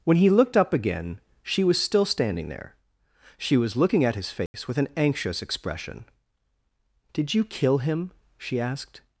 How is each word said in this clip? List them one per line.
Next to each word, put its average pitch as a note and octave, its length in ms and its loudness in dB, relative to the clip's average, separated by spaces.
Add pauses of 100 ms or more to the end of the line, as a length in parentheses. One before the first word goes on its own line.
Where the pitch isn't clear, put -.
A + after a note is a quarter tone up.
When E3 140 4
he F#3+ 120 6
looked A#3 280 4
up F#3 160 2
again F2 480 -4 (220)
she - 200 -2
was F3 160 4
still G3+ 260 2
standing G#2 440 -2
there. - 260 -12 (640)
She - 200 2
was A#2 180 0
looking D#3 280 4
at G2 120 2
his F#2+ 160 -6
face - 360 -8
with A#2+ 100 -4
an C#3+ 100 0 (100)
anxious C#3+ 460 -2
expression. - 640 -8 (1080)
"Did D3+ 220 -4
you A3 100 2
kill C#3 320 0
him?" D#3+ 320 -2 (260)
she - 240 -6
asked. B2 420 -8 (180)